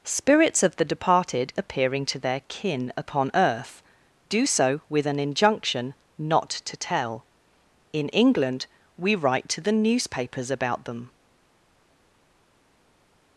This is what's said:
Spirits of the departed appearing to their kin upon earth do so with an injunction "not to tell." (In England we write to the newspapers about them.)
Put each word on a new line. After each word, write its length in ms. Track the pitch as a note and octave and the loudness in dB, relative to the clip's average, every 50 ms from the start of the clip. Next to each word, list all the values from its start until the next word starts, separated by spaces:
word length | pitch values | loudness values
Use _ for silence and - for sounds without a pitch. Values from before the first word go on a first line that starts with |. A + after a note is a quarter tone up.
| _ | _
Spirits 600 | - - - _ - C#4+ D#4 E4 - - - - | -6 -6 0 _ 4 6 6 6 4 4 2 2
of 140 | F3+ - | 2 2
the 80 | - E3 | 0 -2
departed 680 | D3+ D#3+ - - F#3+ F3+ F3+ F3+ - - B2 B2+ B2+ - | -2 -2 -2 2 4 4 4 4 0 -4 -4 -4 -2 -4
appearing 520 | - G3 - - C#3+ C3 B2+ C3 C#3 C#3 | -8 -8 -6 -2 0 0 0 0 -2 -4
to 100 | - - | -4 -6
their 220 | C#3 C3 C3 B2+ C#3 _ | -4 -4 -4 -4 -4 _
kin 440 | _ - - - G3 D3+ B2+ B2+ B2 - | _ -14 -6 -4 -4 -2 -2 -4 -6 -6
upon 340 | - - - - C#3+ C3+ C3+ - | -10 -10 -4 -2 -2 -2 2 2
earth 480 | F3+ F#3+ D3 A#2 A#2 B2+ - - - _ _ _ _ _ _ _ _ _ _ | 2 2 2 0 -4 -10 -14 -18 -20 _ _ _ _ _ _ _ _ _ _
do 160 | - A3 C4+ | 0 0 0
so 360 | C#4+ - - C#3 C3 C#3 D#3 _ | 0 2 2 2 2 2 -2 _
with 200 | _ D3+ D3+ C#3 | _ 0 0 0
an 100 | D3 C#3+ | 0 -2
injunction 760 | C#3+ C#3+ C#3+ C#3 - G#3 G#3+ A3 - - - - B2+ A#2+ C3 C#3 _ _ _ _ - | -2 -2 -2 0 4 4 4 4 2 -4 -4 -4 -4 -6 -6 -10 _ _ _ _ -8
"not 300 | D3+ D#3 D#3+ - - - | -4 0 0 0 0 0
to 260 | - - _ - - | -10 -10 _ -12 -12
tell." 500 | - - - F3+ D#3 B2+ A2+ A2+ B2 _ _ _ _ _ _ _ _ _ _ _ _ _ _ | -12 -6 -4 -2 -2 -2 -4 -8 -10 _ _ _ _ _ _ _ _ _ _ _ _ _ _
(In 160 | - D3+ D3 C#3+ | -4 -4 -4 0
England 580 | - F#3+ A#3 C4+ B3 D#3 C#3 C3 B2+ C3 - _ _ _ _ _ _ | 2 4 4 4 4 4 0 -2 -2 -6 -10 _ _ _ _ _ _
we 200 | - E3+ G3+ G#3+ | -4 0 0 0
write 320 | F#3 D3+ C3 B2+ C3 - | 2 2 2 0 0 -2
to 140 | - - - | -6 -8 -4
the 100 | E3 G#3 | 0 0
newspapers 800 | A3 A3 G#3+ A3 A#3 B3 - - - C3+ B2 - - C3+ B2 B2 | 2 4 4 2 2 0 -2 -4 -6 -6 -6 -6 -6 -8 -4 -4
about 340 | C#3 B2 C3 B2 A#2+ - - | -2 -2 -2 -2 -2 -4 -6
them.) 260 | - A#2 A#2 A#2+ B2 _ _ _ _ _ _ _ _ _ _ _ _ _ _ _ _ _ _ _ _ _ _ _ _ _ _ _ _ _ _ _ _ _ _ _ _ _ _ _ _ _ _ _ _ _ | -10 -10 -10 -12 -16 _ _ _ _ _ _ _ _ _ _ _ _ _ _ _ _ _ _ _ _ _ _ _ _ _ _ _ _ _ _ _ _ _ _ _ _ _ _ _ _ _ _ _ _ _